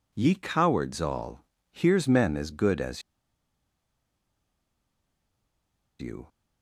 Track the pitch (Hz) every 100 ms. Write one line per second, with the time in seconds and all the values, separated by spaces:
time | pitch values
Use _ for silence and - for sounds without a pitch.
0 | _ - 131 190 - 156 170 104 67 67
1 | 78 65 58 62 _ _ _ - 170 190
2 | 131 127 98 73 76 76 101 82 64 62
3 | - _ _ _ _ _ _ _ _ _
4 | _ _ _ _ _ _ _ _ _ _
5 | _ _ _ _ _ _ _ _ _ _
6 | 64 53 - _ _ _